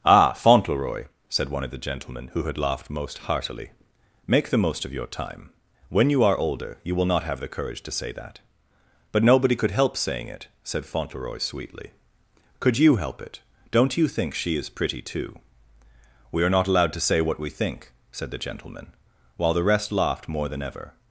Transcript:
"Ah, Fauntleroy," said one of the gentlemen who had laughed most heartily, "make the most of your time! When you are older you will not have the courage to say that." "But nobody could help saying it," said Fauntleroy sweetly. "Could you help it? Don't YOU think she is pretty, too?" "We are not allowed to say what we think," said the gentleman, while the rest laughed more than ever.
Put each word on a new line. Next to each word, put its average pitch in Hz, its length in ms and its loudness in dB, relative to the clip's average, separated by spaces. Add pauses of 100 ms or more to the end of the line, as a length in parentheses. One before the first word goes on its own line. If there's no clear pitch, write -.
"Ah, 85 280 8
Fauntleroy," 69 720 2 (240)
said - 200 -2
one 69 140 -4
of 64 80 -6
the 65 60 -10
gentlemen 64 520 -8
who 80 140 -2
had 76 140 -4
laughed 69 320 -4
most 73 300 -6
heartily, 64 500 -6 (560)
"make 131 240 2
the - 80 2
most 87 260 2
of 65 100 -8
your 64 120 -4
time! - 460 -12 (380)
When 110 200 4
you 139 140 4
are 101 140 4
older 65 460 -4
you 90 120 -2
will 90 100 2
not 87 180 2
have 73 160 -6
the 65 80 -8
courage 65 360 -8
to - 80 -8
say 58 220 -6
that." - 260 -14 (720)
"But 107 120 2
nobody 123 320 6
could 110 160 -2
help 127 240 0
saying 60 320 -6
it," 52 200 -14 (160)
said 76 240 -6
Fauntleroy 65 500 -6
sweetly. - 540 -10 (680)
"Could 123 200 2
you 151 160 8
help 73 260 -4
it? - 200 -16 (280)
Don't 123 260 2
YOU 165 120 2
think - 260 -4
she 85 220 -2
is 71 140 -4
pretty, 71 320 -4
too?" - 380 -8 (920)
"We 82 120 0
are 90 60 4
not 92 180 4
allowed 87 260 4
to - 140 -4
say 85 140 2
what 80 180 0
we 76 100 -4
think," 73 420 -6 (200)
said 69 200 -8
the 65 60 -8
gentleman, 53 560 -12 (440)
while 82 160 2
the 87 100 2
rest 104 280 2
laughed 82 360 0
more 76 220 -2
than 69 140 -6
ever. - 320 -10 (160)